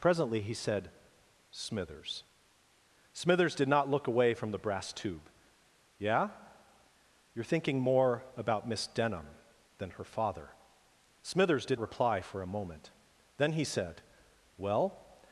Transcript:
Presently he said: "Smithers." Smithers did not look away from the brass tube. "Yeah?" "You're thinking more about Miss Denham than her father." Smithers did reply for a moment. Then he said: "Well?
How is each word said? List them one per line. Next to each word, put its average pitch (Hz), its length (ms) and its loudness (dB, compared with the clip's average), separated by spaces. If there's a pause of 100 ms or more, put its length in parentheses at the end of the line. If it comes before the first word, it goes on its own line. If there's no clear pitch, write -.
Presently 151 400 4
he 107 120 -6
said: 98 380 -4 (600)
"Smithers." 76 720 -8 (880)
Smithers 175 420 2
did 135 140 2
not 143 200 4
look 139 180 0
away 120 260 4
from 113 180 -4
the 101 80 -4
brass 95 340 -4
tube. 82 380 -8 (680)
"Yeah?" 120 320 2 (1040)
"You're 117 80 -6
thinking 151 360 0
more 127 440 4 (120)
about 110 320 -2
Miss 110 200 -4
Denham 98 400 -2 (500)
than 92 140 -8
her - 120 -14
father." 90 520 -4 (680)
Smithers 170 440 2
did 123 140 0
reply 110 400 2
for 95 220 -8
a 90 40 -6
moment. 90 440 -8 (480)
Then 151 140 2
he 156 120 0
said: 90 380 -4 (560)
"Well? 110 720 -2